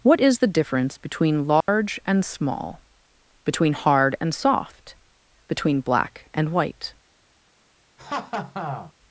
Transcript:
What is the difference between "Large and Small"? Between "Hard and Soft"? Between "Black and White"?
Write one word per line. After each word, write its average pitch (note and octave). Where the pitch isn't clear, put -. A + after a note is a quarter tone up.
What C#4
is C4
the A#3+
difference C#3
between D3+
"Large G3+
and G3
Small"? -
Between D3+
"Hard C#3
and E3
Soft"? -
Between D3
"Black -
and D#3
White"? -